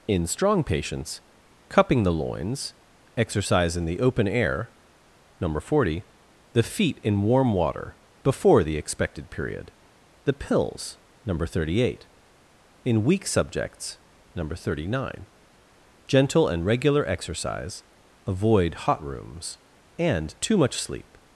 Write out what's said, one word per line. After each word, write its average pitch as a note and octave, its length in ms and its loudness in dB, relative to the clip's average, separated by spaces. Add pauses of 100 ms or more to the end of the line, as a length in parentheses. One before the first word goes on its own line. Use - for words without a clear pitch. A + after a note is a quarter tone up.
In F2+ 180 2
Strong F#3+ 380 0
patients, C#2+ 580 -4 (480)
cupping C#3 340 4
the F2+ 100 4
loins, D2+ 600 -4 (420)
exercise F#2 640 0
in E2+ 80 -2
the E2+ 140 -2
open B2 280 2
air, G2+ 440 -2 (680)
number D#2 200 -2
forty, F#2 440 0 (500)
the A#2 100 4
feet - 400 0
in G2+ 180 2
warm B2 320 4
water E2 440 -2 (260)
before C#3 400 4
the D2+ 140 -2
expected - 520 -6
period, G#1 420 -8 (520)
the C3+ 100 0
pills - 640 -4 (260)
number E2 220 -2
thirty E2 320 -2
eight; A#2 320 -2 (760)
in A2 200 2
weak F#3 240 0
subjects, - 720 -4 (340)
number E2 220 -6
thirty F2 400 -4
nine. B2+ 320 -8 (800)
Gentle C#3 400 4
and E2+ 180 0
regular C3 420 2
exercise. D2+ 760 -6 (440)
Avoid F#2+ 460 4
hot - 300 -2
rooms, C2 560 -12 (400)
and G2 420 0
too A3 160 2
much C#3+ 180 2
sleep. - 420 -10 (180)